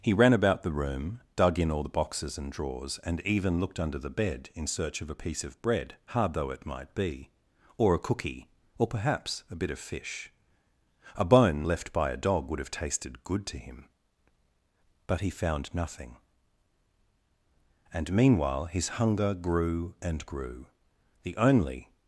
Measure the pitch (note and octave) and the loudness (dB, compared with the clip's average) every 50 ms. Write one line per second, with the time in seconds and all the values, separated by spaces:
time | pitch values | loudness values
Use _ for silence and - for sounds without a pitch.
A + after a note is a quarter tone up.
0 | - A#2+ G2 F#2 A#2+ B2+ B2 G#2 G#2+ G2 F#2 - - F#2 D2+ D2 C#2+ C#2 C2+ C2+ | 4 4 6 8 8 8 8 8 6 4 4 4 0 -4 -2 0 -2 -2 -2 -4
1 | C#2+ E2+ A2+ B2 - _ _ - F#2+ F2+ E2 F2 E2 D#2+ D#2 D2+ D2 D2+ - E2 | -4 -6 -8 -10 -16 _ _ 4 4 4 4 4 2 2 2 0 -2 -2 -2 -2
2 | D#2 - - - - C#2 - - C#2+ C#2 - - D2+ C2+ B1+ B1 C2 C#2+ - - | -2 -2 -4 -8 -8 -8 -8 -8 -8 -8 -8 -6 -6 -6 -6 -8 -8 -10 -10 -8
3 | - E2 F2 E2+ - G2+ G#2 G2+ F2+ F#2+ E2+ E2+ F#2+ F#2+ - - E2 D#2 C#2+ C#2 | -4 -4 -4 -4 0 0 0 2 2 2 2 2 0 -2 -2 -4 -4 -4 -4 -6
4 | C#2 C#2 C2+ - A2 F#2+ C#2 B1 - - _ E2 D#2 - - - E2 D2+ - - | -8 -6 -4 -2 -2 -2 -2 -6 -10 -14 _ -8 -6 -6 -4 -4 -4 -4 -4 -8
5 | D#2+ D2+ D2 - - F2+ D2+ - - C#2+ - _ - A#2+ A#2 F#2 B1 - - _ | -8 -8 -10 -8 -6 -6 -6 -6 -8 -10 -12 _ -2 0 0 0 -2 -6 -14 _
6 | _ - - A#2+ A2 F2 C#2+ E2 C#2+ C2 C2 - - - C2+ B1+ C2+ - _ G#2+ | _ -6 -2 0 0 0 0 -4 -4 -4 -6 -10 -10 -10 -10 -10 -12 -10 _ -4
7 | G2 F2 C#2+ C2 C#2 _ _ _ _ _ _ _ _ - - - A#2 G2 E2+ D#2 | -4 -4 -4 -8 -14 _ _ _ _ _ _ _ _ -20 -2 2 4 4 4 2
8 | - - B2 - - D2 B1+ C2 - _ _ _ _ _ _ - A#2+ - - G#2 | 2 -2 -2 -2 -2 -8 -8 -8 -14 _ _ _ _ _ _ -2 -2 -2 0 -2
9 | G2 D3+ C#3 - - - - - - _ - E2 F2+ D#2 C#2 - - - - C2+ | -2 -2 -2 -2 -4 -10 -10 -10 -10 _ -6 -4 -4 -4 -4 -8 -8 -10 -10 -10
10 | - - - - - - _ _ _ _ _ _ _ _ _ _ _ _ _ _ | -8 -10 -12 -12 -14 -16 _ _ _ _ _ _ _ _ _ _ _ _ _ _
11 | _ - - - G2 E2+ B2 B2+ B2 F#2+ D2+ D2 D2+ E2 E2+ - - - - E2 | _ -20 -4 -2 6 8 8 8 10 8 4 2 0 0 0 -2 -2 -4 -2 0
12 | D2+ C2+ B1+ C2+ - G2 G2 E2 C2+ C2+ D#2 C#2 C#2 - - - E2 D2 - - | 0 0 -2 0 0 2 2 2 0 -4 -6 -6 -6 -8 -8 -6 -6 -4 -4 -6
13 | - C2+ B1 - _ - A#2 G#2+ G2 - - A#2+ - - B1+ - - _ _ _ | -8 -10 -14 -14 _ -4 -4 -4 -4 -6 -10 -10 -12 -14 -16 -16 -18 _ _ _
14 | _ _ _ _ _ _ _ _ _ _ _ _ _ _ _ _ _ _ _ _ | _ _ _ _ _ _ _ _ _ _ _ _ _ _ _ _ _ _ _ _
15 | _ - F#2 E2+ G2+ F#2 - - F2+ E2 D#2 C#2+ - - - F2 E2+ D#2+ - - | _ -2 -2 0 0 -4 -2 0 0 0 0 0 -4 -4 -4 -4 -4 -4 -6 -14
16 | C2+ A#1+ A#1+ - _ _ _ _ _ _ _ _ _ _ _ _ _ _ _ _ | -16 -16 -16 -20 _ _ _ _ _ _ _ _ _ _ _ _ _ _ _ _
17 | _ _ _ _ _ _ _ _ _ _ _ _ _ _ _ _ _ _ - E2+ | _ _ _ _ _ _ _ _ _ _ _ _ _ _ _ _ _ _ -6 -6
18 | D#2 D#2+ F2+ G2+ B2+ C3+ B2 E2+ C#2+ C2+ C2+ C2+ D#2+ E2+ - F#2 - - - - | -4 0 4 6 6 8 6 6 4 0 0 -2 -6 -4 -4 -4 -4 -4 -2 0
19 | A#2 A2+ G#2+ G2 G#2 G2+ G2+ F2 E2+ F2+ E2+ E2+ E2+ E2+ E2 E2+ E2+ F2+ - _ | 2 2 2 2 0 0 -2 -2 -2 0 2 2 2 2 0 -2 -4 -6 -10 _
20 | - F2 D#2+ D2+ - - E2 C#2 C2 B1 A#1+ B1+ C2 _ _ _ _ _ _ _ | -4 -4 -4 -4 -6 -8 -8 -8 -8 -8 -10 -12 -16 _ _ _ _ _ _ _
21 | _ _ _ _ _ F2+ E2 - A2+ C3 C#3 A#2+ D#2+ C2+ C2 B1 - _ _ _ | _ _ _ _ _ -10 -2 2 4 6 6 6 4 2 -4 -10 -12 _ _ _
22 | _ | _